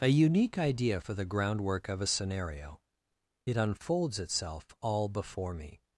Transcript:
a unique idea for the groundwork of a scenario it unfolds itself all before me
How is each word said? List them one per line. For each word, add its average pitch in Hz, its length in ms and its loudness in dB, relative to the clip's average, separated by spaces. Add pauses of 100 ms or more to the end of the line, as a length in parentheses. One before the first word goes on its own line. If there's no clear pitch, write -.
a 127 40 4
unique 160 500 6
idea 123 420 0
for 95 160 -6
the 98 120 -2
groundwork 101 640 0
of 95 120 -4
a 101 60 0
scenario 82 760 -4 (640)
it 120 120 -2
unfolds 113 640 0
itself 80 440 -4 (160)
all 107 280 0
before 98 460 -4
me 73 260 -12 (160)